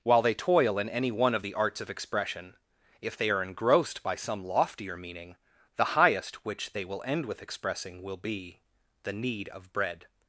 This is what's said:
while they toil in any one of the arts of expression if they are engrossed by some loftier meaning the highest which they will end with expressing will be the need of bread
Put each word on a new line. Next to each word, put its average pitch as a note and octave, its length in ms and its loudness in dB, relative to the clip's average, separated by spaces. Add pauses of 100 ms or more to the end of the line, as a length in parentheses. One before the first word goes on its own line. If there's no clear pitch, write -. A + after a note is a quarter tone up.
while A#2 180 8
they A2+ 120 4
toil A#2+ 460 4
in G#2 100 -2
any B2 220 0
one A#2+ 240 4
of G2 80 0
the G2 120 -8
arts G#2+ 280 0
of G#2 80 -8
expression G2 680 -6 (460)
if A2 140 -6
they A2 140 0
are G2 120 2
engrossed A2+ 640 2
by F#2 120 -2
some G2+ 300 -6
loftier F#2+ 520 0
meaning F2 380 -14 (400)
the - 200 2
highest D3 500 4
which - 280 -6
they G2+ 100 -4
will G2 220 -8
end D3 200 -2
with G#2 160 -6
expressing F#2 600 -8
will F#2+ 160 -8
be F#2 440 -8 (420)
the G2 100 -4
need A2 360 -4
of F#2 220 -14
bread F2 360 -4 (200)